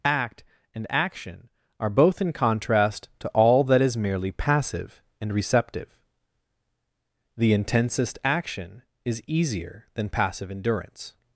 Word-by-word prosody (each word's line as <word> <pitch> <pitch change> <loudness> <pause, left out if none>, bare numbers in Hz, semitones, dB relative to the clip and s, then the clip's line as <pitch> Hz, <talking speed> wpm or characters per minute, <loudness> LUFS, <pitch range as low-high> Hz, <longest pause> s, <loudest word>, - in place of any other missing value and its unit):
Act 140 -6 0 0.3
and 110 0 -8
action 120 - -3 0.3
are 110 - -1
both 160 - +5
in 175 -4 -1
contrast 110 -3 +1
to - - -6
all 120 +5 +6
that 130 -1 +5
is 130 -3 +2
merely 95 -3 -2
passive 145 +8 -2 0.2
and 105 -1 -5
receptive. 115 +3 -1 1.3
The 115 -1 +4
intensest 115 +4 0
action 125 - -3 0.2
is 115 -2 -4
easier 110 - -3
than 110 -3 -4
passive 95 0 -2
endurance. 100 +1 -5
115 Hz, 120 wpm, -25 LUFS, 105-130 Hz, 1.3 s, all